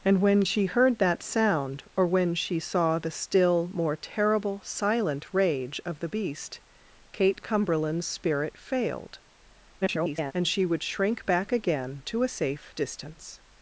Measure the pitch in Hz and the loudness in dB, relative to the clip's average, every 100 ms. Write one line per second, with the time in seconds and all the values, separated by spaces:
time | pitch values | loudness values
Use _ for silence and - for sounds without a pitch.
0 | 196 196 202 202 190 220 190 240 262 233 | 4 4 6 4 4 0 0 4 4 4
1 | 180 170 - 226 220 160 139 139 - - | 2 0 -2 0 2 2 -2 -6 -6 0
2 | 175 185 175 170 - 170 - 180 165 165 | 4 4 2 0 -2 -4 0 0 2 0
3 | 160 - - 190 180 175 175 190 165 151 | -2 -6 0 4 4 4 0 -2 -2 -2
4 | - - 208 214 208 202 - - 202 233 | -6 -2 2 2 0 -6 -8 -4 0 0
5 | 190 143 - 190 190 139 127 - - 156 | 0 -2 -2 2 2 2 -4 -6 -8 -6
6 | 165 214 185 147 - - _ - - - | -4 -2 -4 -6 -12 -16 _ -20 -20 -20
7 | - - 190 196 - 214 185 160 156 165 | -20 2 2 2 -2 0 2 2 0 -2
8 | 170 - 165 143 151 - - 262 208 - | -4 -2 0 0 -2 -6 -4 -2 -2 -4
9 | - - _ _ - - - - 190 165 | -10 -18 _ _ -20 -20 -20 -4 -2 0
10 | 170 151 143 180 175 - 185 165 - - | -2 -2 -4 -2 -2 0 0 0 -2 -2
11 | 196 233 - 180 196 240 190 147 127 139 | -2 0 0 0 0 -2 0 -2 -2 -8
12 | - 226 247 - 143 143 - - 143 - | -6 -2 -2 0 -2 -2 -10 -6 -6 -6
13 | 151 165 - - - - | -14 -16 -20 -20 -20 -20